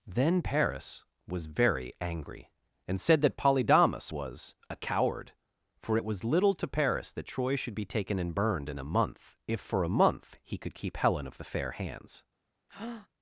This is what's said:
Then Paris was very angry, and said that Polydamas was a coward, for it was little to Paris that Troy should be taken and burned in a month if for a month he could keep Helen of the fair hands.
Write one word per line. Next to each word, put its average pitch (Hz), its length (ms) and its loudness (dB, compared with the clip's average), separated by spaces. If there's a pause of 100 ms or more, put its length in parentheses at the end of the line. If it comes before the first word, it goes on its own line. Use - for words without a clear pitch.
Then 139 360 2
Paris - 640 -2 (240)
was 87 180 -2
very 76 560 0
angry, 82 500 -6 (360)
and 95 120 0
said 160 220 6
that 135 160 2
Polydamas 135 800 4
was 71 440 -6 (140)
a - 80 -8
coward, 107 560 -2 (480)
for 110 160 0
it 107 80 2
was 101 220 -4
little 185 300 4
to - 120 -4
Paris 113 460 -2
that - 140 -6
Troy 131 280 -2
should 123 200 -6
be 104 100 -2
taken 101 340 -2
and 87 160 0
burned 92 340 0
in 71 100 -6
a 71 120 -6
month 85 460 -2 (100)
if - 140 -2
for 95 220 0
a 85 120 2
month 135 480 2
he - 140 -6
could - 180 -8
keep - 220 -6
Helen 80 300 2
of 67 100 -10
the 80 80 -10
fair 69 280 -4
hands. - 520 -10 (960)